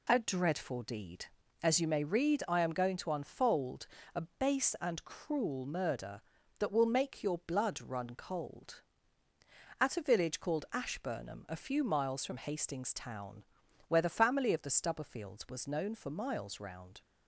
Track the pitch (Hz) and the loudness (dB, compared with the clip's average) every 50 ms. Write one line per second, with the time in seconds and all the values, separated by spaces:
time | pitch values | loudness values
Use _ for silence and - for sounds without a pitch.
0 | _ - 240 254 220 - 196 180 180 170 147 - - - 127 123 110 - 123 107 | _ 6 4 4 4 0 0 2 4 4 2 2 -2 -6 -6 -6 -4 -6 -6 -6
1 | 101 85 87 - - - - _ _ _ _ _ - 165 156 - 165 160 160 147 | -6 -8 -10 -12 -12 -16 -16 _ _ _ _ _ 2 4 4 4 4 2 2 2
2 | 147 147 185 240 285 302 302 262 - - 175 175 170 165 160 - 185 190 185 180 | 2 2 2 2 4 4 2 2 2 0 2 2 2 2 2 2 2 2 2 -2
3 | - 175 151 143 143 - - - 254 240 190 147 131 127 135 135 - - - - | -2 -2 -2 -2 -2 -8 0 2 4 4 4 4 0 -2 -6 -10 -12 -16 -16 -20
4 | - - _ - 165 - _ _ 262 277 285 269 - - - - - 180 170 160 | -20 -8 _ -6 -8 -8 _ _ 0 2 2 2 0 0 -2 -2 -4 -4 -4 -4
5 | - - - - - - 294 294 240 165 135 131 127 135 156 180 185 170 135 - | -8 -12 -18 -16 -6 -4 -2 0 0 0 0 -2 -4 -4 -2 0 0 0 0 0
6 | 95 101 101 101 _ _ _ _ _ _ _ _ 208 190 196 226 226 226 226 262 | -4 -8 -10 -12 _ _ _ _ _ _ _ _ -2 2 6 6 6 6 6 2
7 | 277 269 - - - 202 180 170 _ - 170 196 226 214 143 - 123 123 131 127 | 2 2 -4 -2 0 0 0 0 _ 0 0 2 2 2 -2 -4 -6 -4 -4 -4
8 | 123 120 120 - - - 185 175 143 - - - - - - - _ _ _ _ | -4 -4 -8 -12 -8 -6 -4 -4 -4 -6 -10 -14 -16 -16 -18 -18 _ _ _ _
9 | _ _ _ _ _ _ _ _ _ _ - - - - - _ 247 269 - 339 | _ _ _ _ _ _ _ _ _ _ -20 -20 -20 -20 0 _ 0 2 2 -2
10 | 294 - 247 196 175 165 - - - 185 165 156 - - - - - - - - | 4 6 6 6 6 2 0 -2 0 0 0 0 -2 -4 -6 -6 -4 -4 -8 -6
11 | - 135 117 113 117 113 113 117 110 - 160 - - - 269 294 285 214 160 147 | -4 -4 -4 -4 -6 -10 -12 -12 -8 -8 -8 -8 -4 -2 0 0 2 2 2 2
12 | 139 135 131 135 - - 135 120 - 147 151 151 - - 147 131 123 - - - | 2 0 -2 -4 -4 -6 -6 -6 -4 -6 -4 -4 -4 -4 -4 -8 -8 -8 -8 -8
13 | - 127 113 101 101 98 101 104 - _ _ _ _ _ _ _ - _ 160 165 | -8 -8 -8 -8 -8 -10 -12 -14 -20 _ _ _ _ _ _ _ -4 _ 4 4
14 | 160 170 - - 226 233 269 277 262 233 175 151 - 143 - - - 170 160 - | 4 4 4 4 4 4 4 2 2 2 2 0 0 -2 -2 0 0 -2 -2 -2
15 | 147 - - 117 104 95 98 101 - - 127 127 - 139 143 151 185 208 226 - | -8 -8 -8 -10 -8 -8 -10 -12 -12 -10 -10 -8 -4 -2 -2 -2 -2 -2 -6 -4
16 | - 143 147 180 233 277 240 135 101 101 - - 107 92 90 90 92 90 101 - | -6 -6 -4 -2 -2 -2 -2 -4 -4 -6 -8 -8 -8 -10 -10 -12 -14 -16 -18 -20
17 | _ _ _ _ _ | _ _ _ _ _